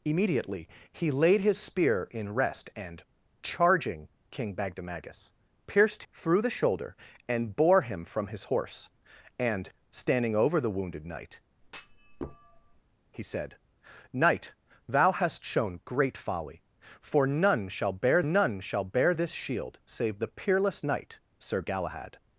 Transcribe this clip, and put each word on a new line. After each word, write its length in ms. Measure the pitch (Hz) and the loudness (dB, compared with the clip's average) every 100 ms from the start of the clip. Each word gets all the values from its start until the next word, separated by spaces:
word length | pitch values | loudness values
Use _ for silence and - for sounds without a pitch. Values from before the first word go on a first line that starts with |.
Immediately 640 | 151 160 202 135 - 95 82 - - | 0 0 2 0 -2 -8 -10 -20 -20
he 200 | - 165 | -2 0
laid 300 | 135 165 202 | 4 6 6
his 180 | 202 185 | 4 0
spear 480 | - - 151 101 87 | -4 2 2 2 -2
in 240 | 113 101 | -6 -4
rest 380 | 107 127 - - | 0 0 -2 -12
and, 280 | - 90 85 - _ _ _ | -12 -12 -14 -18 _ _ _
charging 640 | - - 175 185 117 78 76 _ _ | -8 2 4 4 2 -6 -12 _ _
King 240 | - 110 | -6 -6
Bagdemagus, 800 | 95 98 90 90 85 - - - _ _ _ - | -4 -6 -6 -8 -8 -10 -16 -18 _ _ _ 0
pierced 360 | 202 208 - - | 4 4 2 -14
through 300 | - 160 180 | -8 2 2
the 80 | 233 | 2
shoulder 480 | - 135 90 - - - - - | 0 0 0 -6 -12 -20 -18 -4
and 260 | 117 117 101 | -2 -2 2
bore 240 | 160 190 | 6 6
him 240 | 117 92 | 4 -8
from 240 | 85 - 101 | -4 -4 -4
his 160 | 104 | -8
horse; 460 | - 120 - - - _ _ - - - | -2 -2 -2 -10 -16 _ _ -20 -18 -2
and 320 | 123 101 - _ _ | -2 -2 -6 _ _
standing 460 | - - 127 117 107 | -6 2 2 4 4
over 240 | 131 165 | 4 2
the 140 | 120 | 0
wounded 320 | 95 92 78 80 | -2 -4 -8 -10
knight, 340 | 76 - - _ _ - - - - - - - 605 587 - _ _ _ _ _ | -10 -12 -20 _ _ -16 -16 -16 -20 -20 -12 -12 -12 -20 -20 _ _ _ _ _
he 120 | - | -10
said: 340 | 110 98 73 - _ _ - - - | -6 -6 -6 -12 _ _ -20 -20 -10
"Knight, 420 | 127 165 113 - _ _ _ - | 2 2 2 -4 _ _ _ -2
thou 240 | 131 175 | 4 4
hast 320 | 180 175 - | 4 -2 -2
shown 380 | - 151 107 87 - | -2 0 0 -6 -6
great 320 | 123 139 - | 0 0 0
folly, 480 | - 90 76 - _ _ | -4 -4 -6 -12 _ _
for 480 | - - - 151 135 | -20 -20 0 2 4
none 400 | 143 196 143 95 | 4 4 2 -2
shall 240 | - 104 | -2 -2
bear 280 | 95 127 165 | 0 2 4
none 400 | 147 185 160 98 | 4 2 0 -2
shall 240 | - 107 | -4 -4
bear 280 | 95 123 156 | 0 2 2
this 200 | 160 170 | 2 -4
shield 480 | - - 113 65 - | -4 -4 -4 -6 -12
save 360 | - - 117 101 | -14 -4 -2 -2
the 80 | 110 | -6
peerless 560 | - - 190 196 - | -4 2 2 2 0
knight, 360 | 147 120 - - _ _ | -2 -2 -4 -20 _ _
Sir 200 | - 101 | -4 -4
Galahad." 600 | 85 95 85 76 65 - _ | -2 -4 -4 -8 -12 -18 _